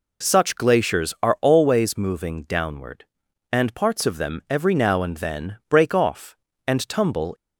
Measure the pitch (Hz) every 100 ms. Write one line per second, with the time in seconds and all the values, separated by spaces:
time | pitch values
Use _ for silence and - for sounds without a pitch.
0 | _ _ - 190 - - 120 120 110 90
1 | 80 - 113 120 135 160 147 120 113 -
2 | 95 90 87 80 73 87 80 71 64 65
3 | - _ _ _ _ 123 123 - 214 220
4 | 123 80 76 80 _ 143 180 175 110 92
5 | 90 82 85 76 85 104 _ 151 160 185
6 | 123 - - _ _ _ - 131 - -
7 | 196 85 82 - _